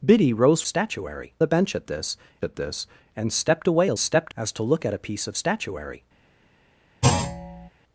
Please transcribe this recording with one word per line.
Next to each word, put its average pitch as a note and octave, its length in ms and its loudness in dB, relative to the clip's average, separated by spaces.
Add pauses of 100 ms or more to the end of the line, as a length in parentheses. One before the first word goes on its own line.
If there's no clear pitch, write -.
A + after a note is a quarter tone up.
Biddy F3+ 300 6
rose C3 320 6
statuary F2+ 760 -6
the D#3+ 80 4
bench E3+ 260 2
at E2 140 -6
this D2+ 300 -6 (240)
at D#2 140 -6
this D2 320 -8 (280)
and A2+ 160 -4
stepped - 360 0
away F3 220 2
a C3+ 100 0
stepped - 380 -2
as A2+ 160 -6
to - 100 -6
look B2+ 240 0
at G#2 80 -2
a G2 40 -6
piece - 300 -8
of G#2 80 -10
statuary. D2+ 680 -6 (1900)